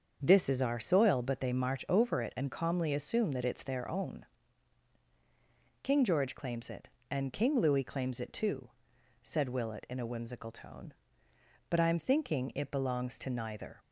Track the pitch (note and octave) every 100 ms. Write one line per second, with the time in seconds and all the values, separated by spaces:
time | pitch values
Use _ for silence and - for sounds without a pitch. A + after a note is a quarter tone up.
0 | _ _ C#3 F#3+ D#3+ C3 B2 A#2+ - F#3
1 | A3 B2+ B2 C3 B2+ B2+ B2+ C3+ - F3+
2 | A#3+ C#3 A#2 - C#3 - E3 F3+ E3 C#3+
3 | - A#3 G3 C3 B2 - - B2+ - F3+
4 | D#3 - - _ _ _ _ _ _ _
5 | _ _ _ _ _ _ _ _ - C#4+
6 | A3+ D#3 C3+ - B2+ A#2 - G#2+ - _
7 | _ C#3 C3+ - B3 C#4+ D#3+ C#3 C3 C#3
8 | B2+ B2 B2 - G#3+ C#3+ - _ _ _
9 | _ _ - D#3+ C3 B2 A2+ G#2+ - B2+
10 | A#2 A#2+ A#2 B2 A2+ - - - - -
11 | _ _ _ _ _ _ _ E3 E3 E3+
12 | - D4 D4 C3+ B2+ - C#3+ C#3 C3 B2
13 | B2 - C3 B2 A2 G#2+ - - _